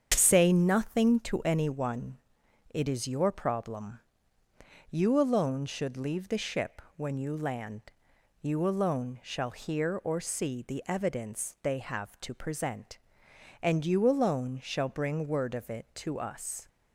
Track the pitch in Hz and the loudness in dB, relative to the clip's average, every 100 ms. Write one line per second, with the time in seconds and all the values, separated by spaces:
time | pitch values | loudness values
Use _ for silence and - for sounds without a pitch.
0 | _ - - 185 175 180 180 202 220 226 | _ 4 6 8 8 6 6 4 2 2
1 | 226 233 - - - 160 156 135 127 117 | 4 4 2 -2 2 2 0 0 -2 -2
2 | 131 127 _ _ _ _ _ - 143 127 | -8 -14 _ _ _ _ _ -2 -2 -2
3 | 127 131 190 - 143 117 113 110 104 120 | -2 0 0 0 -2 -2 -6 -10 -10 -14
4 | _ _ _ _ _ _ - - - 151 | _ _ _ _ _ _ -20 -20 -8 0
5 | 196 277 269 240 143 135 143 - 139 131 | 4 4 4 4 2 0 -4 -4 -6 -4
6 | 139 170 190 220 - - 107 - - - | -4 -4 -4 -4 -2 -4 -4 -8 -20 -8
7 | 147 135 139 151 151 123 107 107 - _ | -4 -4 -4 -2 -4 -4 -8 -12 -14 _
8 | _ _ _ _ 147 151 180 196 190 135 | _ _ _ _ -2 0 0 2 0 0
9 | 123 123 - - 123 - - 151 156 190 | -4 -8 -10 -4 -4 -6 -4 -2 -2 -2
10 | 165 165 - - 160 123 120 135 - 185 | -2 -4 -4 -4 -4 -4 -6 -8 -4 -2
11 | 190 123 110 110 - - 143 135 - 110 | 0 -2 -8 -8 -10 -4 -4 -2 -4 -6
12 | 101 - - 123 - 151 147 104 - - | -6 -12 -12 -8 -6 -4 -4 -4 -14 -20
13 | _ _ _ - - - 170 160 156 185 | _ _ _ -20 -20 -4 0 2 2 4
14 | 233 277 226 139 127 131 - - 135 - | 4 4 2 2 -2 -6 -6 -2 -2 -2
15 | 143 156 147 147 127 120 - 113 - - | -2 -2 0 0 0 -4 -6 -10 -10 -8
16 | - 139 110 - - - - _ _ | -6 -4 -6 -8 -10 -10 -14 _ _